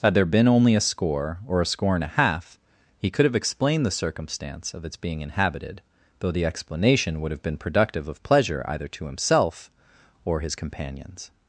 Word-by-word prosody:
Had 105 - +4
there 100 -1 +6
been 110 +8 +5
only 120 -1 +7
a 105 - +4
score, 75 -2 -1
or 90 -1 +1
a - - 0
score 100 +3 0
and 85 -3 0
a - - -5
half, - - +1 0.4
he 100 - -2
could 145 +9 +4
have 130 -6 +1
explained 140 +6 +1
the - - -1
circumstance 80 -3 -6
of - - -12
its - - -9
being 80 -2 -7
inhabited; 75 -1 -3 0.4
though 90 - -2
the 85 -1 -1
explanation 85 +2 +1
would 80 0 -5
have 75 - -8
been 80 -2 -5
productive 80 +1 0
of 75 - -11
pleasure 100 - +3
either - - -6
to 80 - -11
himself 65 -2 +1 0.5
or 80 -3 -1
his 80 -2 -4
companions. 70 -1 -11
85 Hz, 195 wpm, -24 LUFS, 80-110 Hz, 0.5 s, only